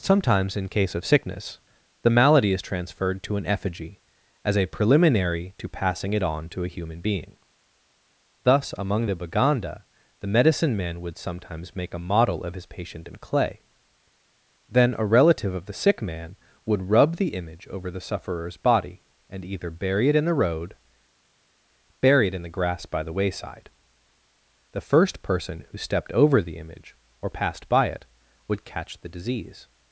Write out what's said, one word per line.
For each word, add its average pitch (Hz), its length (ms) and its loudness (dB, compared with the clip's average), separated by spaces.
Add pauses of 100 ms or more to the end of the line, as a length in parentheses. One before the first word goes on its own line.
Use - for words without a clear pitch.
Sometimes 107 540 4
in 95 100 -4
case 98 280 0
of 90 100 -2
sickness - 540 0 (420)
the 117 80 4
malady 120 440 6
is 92 100 -2
transferred 92 580 -4
to - 140 -4
an 101 100 -4
effigy 87 560 -4 (420)
as 104 140 2
a 98 80 2
preliminary 101 920 2
to 98 100 -8
passing 95 440 -2
it 104 100 0
on 80 260 -4
to 92 140 -6
a 90 40 -2
human 82 340 -10
being. 98 360 -4 (1040)
Thus 135 380 2
among 104 300 0
the 98 100 -2
Baganda 98 680 -2 (360)
the 104 80 -6
medicine 127 480 4
man 87 240 -4
would 87 180 -8
sometimes 85 560 -10
make 90 180 -6
a 90 60 -6
model 92 460 2
of 85 100 -6
his 90 100 -10
patient 87 440 -12
in 82 100 -14
clay; - 460 -4 (1040)
then 123 300 4
a 110 80 0
relative 117 480 4
of 90 100 -6
the - 80 -12
sick - 300 0
man 82 340 -8 (300)
would 95 240 -2
rub 139 260 4
the 185 180 -2
image 85 340 -10
over 92 220 -6
the 90 80 -8
sufferer's 87 600 -6
body 92 440 0 (280)
and 95 160 -10
either 92 240 -6
bury 98 400 0
it 151 60 2
in 151 100 2
the 170 80 0
road? 87 420 -2 (1200)
bury 131 260 6
it 90 80 -2
in 90 80 -6
the 87 60 -10
grass 87 360 -2
by 78 200 -4
the 80 80 -8
wayside. - 580 -4 (1000)
The - 80 -4
first - 420 2
person 82 480 -4
who 101 60 -12
stepped - 340 -2
over 127 320 4
the 82 140 -8
image - 400 -16 (260)
or 98 80 -4
passed - 380 -6
by 127 180 4
it 76 220 -8 (400)
would 101 160 -2
catch - 380 -12
the 87 60 -14
disease. 92 600 -8 (240)